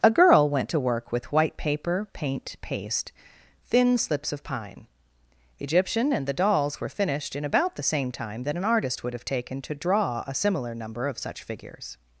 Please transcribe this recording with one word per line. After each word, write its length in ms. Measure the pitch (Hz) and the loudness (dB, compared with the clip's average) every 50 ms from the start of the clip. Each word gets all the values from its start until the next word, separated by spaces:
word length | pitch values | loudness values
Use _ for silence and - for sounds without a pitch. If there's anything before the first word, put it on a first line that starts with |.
| - | 6
A 60 | 226 | 6
girl 400 | 226 - 359 370 240 156 147 147 | 8 8 8 8 10 8 6 4
went 180 | 143 135 110 - | 2 0 0 0
to 100 | - 151 | 0 0
work 320 | 127 127 120 117 - - | 2 2 0 0 -2 -2
with 200 | - 120 - - | -4 -2 -2 2
white 260 | 143 156 160 - - | 2 2 2 2 -2
paper, 500 | - - 156 147 147 - 175 175 190 214 _ | -4 -2 -2 -2 -2 -2 -2 -2 -2 -4 _
paint, 440 | _ - 156 135 135 - _ - - _ | _ -6 -4 -4 -4 -4 _ -10 -14 _
paste, 500 | - - 143 101 98 107 - - - - _ _ - - - - - _ _ _ _ | -8 -6 -6 -6 -4 -4 -6 -6 -6 -8 _ _ -20 -20 -20 -20 -20 _ _ _ _
thin 320 | _ - 247 247 247 247 240 | _ 4 4 4 4 4 2
slips 340 | - - 151 143 - - 147 | 2 0 -2 -2 -2 -6 -6
of 100 | 139 _ | -6 _
pine; 440 | - 139 117 107 101 - - 110 _ _ _ _ _ _ _ _ _ _ _ _ _ _ _ | -6 -6 -6 -6 -10 -12 -16 -20 _ _ _ _ _ _ _ _ _ _ _ _ _ _ _
egyptian 520 | 139 135 151 175 185 - - 220 247 294 | -6 2 2 2 2 2 0 0 2 2
and 140 | 277 151 139 | 2 0 0
the 80 | 143 135 | -2 0
dolls 480 | 139 185 214 202 156 143 147 - - | 0 2 4 4 2 2 0 -2 -4
were 80 | 120 117 | -6 -6
finished 460 | - - 202 170 139 147 - - - | -2 -2 -2 0 0 -2 -4 -6 -6
in 100 | 147 151 | -4 -2
about 300 | 147 196 247 339 370 _ | 2 2 2 2 2 _
the 80 | - 170 | -2 -2
same 280 | - - 147 135 127 | -2 0 0 -2 -4
time 320 | 123 - 120 107 104 117 127 | -4 -6 -6 -6 -6 -4 -4
that 140 | 147 147 | -4 -4
an 60 | 175 190 | -2 0
artist 400 | 214 233 220 160 127 - - - | 0 0 0 0 -2 -4 -4 -4
would 100 | 123 120 | -6 -6
have 100 | 117 - | -6 -6
taken 380 | - 139 123 120 - 131 135 | -4 -4 -4 -4 -4 -8 -8
to 140 | - - 151 | -6 -8 -8
draw 480 | 143 - 175 190 220 196 135 120 117 - | -4 0 0 2 2 2 0 -2 -4 -4
a 80 | - - | -4 -4
similar 400 | - - 208 190 147 123 120 117 | -2 0 0 0 0 -2 -4 -6
number 340 | 117 113 110 110 120 123 | -6 -8 -8 -6 -4 -4
of 120 | 139 123 - | -4 -4 -6
such 240 | - - - - - | -8 -8 -10 -10 -8
figures. 540 | - 113 - - - - - - - - _ _ _ _ _ | -8 -8 -8 -8 -14 -14 -12 -14 -14 -16 _ _ _ _ _